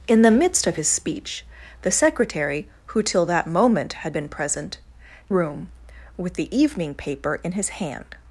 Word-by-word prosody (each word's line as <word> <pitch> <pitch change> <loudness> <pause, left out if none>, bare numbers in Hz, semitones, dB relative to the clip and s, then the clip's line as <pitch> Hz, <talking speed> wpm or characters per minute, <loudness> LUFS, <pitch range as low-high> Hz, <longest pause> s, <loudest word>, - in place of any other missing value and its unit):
In 225 -2 +7
the 230 0 +9
midst 345 - +4
of 175 -1 0
his 155 -2 0
speech - - -1 0.4
the - - 0
secretary, 170 - +1 0.2
who 220 - 0
till 180 -4 +2
that 170 -2 +1
moment 200 +7 +3
had 160 0 -7
been 155 -3 -5
present, 145 -1 -4 0.5
room 165 - -2 0.5
with 180 0 -6
the 180 - -5
evening 215 - +1
paper 145 +1 -5
in 170 +1 -5
his 200 -1 -1
hand. - - -9
175 Hz, 165 wpm, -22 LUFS, 150-225 Hz, 0.5 s, the